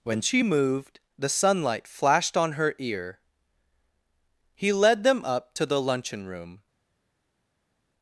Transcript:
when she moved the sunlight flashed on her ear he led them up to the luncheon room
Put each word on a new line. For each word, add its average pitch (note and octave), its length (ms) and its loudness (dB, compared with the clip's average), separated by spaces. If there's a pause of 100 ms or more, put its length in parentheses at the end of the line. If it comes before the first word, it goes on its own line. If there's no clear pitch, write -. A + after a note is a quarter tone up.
when A#2 180 -2
she B3+ 200 0
moved C#3 600 0 (160)
the C#3 120 -4
sunlight D#3 560 0
flashed D#3 520 2
on E3 160 0
her D3+ 260 -2
ear F#2+ 400 -8 (1400)
he G3 160 -2
led G#3 320 4
them C4 220 2
up B2+ 320 -4
to D#3+ 100 -2
the C#3 160 0
luncheon B2+ 460 -4
room F2 340 -14 (1400)